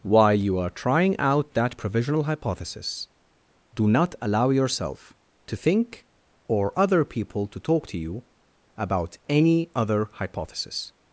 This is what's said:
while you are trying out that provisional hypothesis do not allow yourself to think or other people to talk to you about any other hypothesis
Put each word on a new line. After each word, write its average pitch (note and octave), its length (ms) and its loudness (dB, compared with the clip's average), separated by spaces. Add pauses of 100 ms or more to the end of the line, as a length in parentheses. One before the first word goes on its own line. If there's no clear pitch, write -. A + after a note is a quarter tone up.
while G#2+ 320 6
you G2+ 240 0
are F2+ 120 -2
trying D#3+ 480 0
out C#3+ 360 0
that A#2+ 240 -2
provisional A#2+ 460 -2
hypothesis A#2 840 -8 (680)
do G#2+ 120 2
not C#3 340 2
allow A2 280 0
yourself C3+ 640 -2 (340)
to - 80 -6
think G3+ 540 0 (400)
or G2+ 300 0
other F#3+ 280 2
people G2+ 440 -4
to - 100 -12
talk D#3 300 -2
to F2+ 100 -8
you E2+ 240 -6 (540)
about F#2+ 400 -4 (120)
any E3 460 2
other G#2+ 380 0
hypothesis - 800 -10 (200)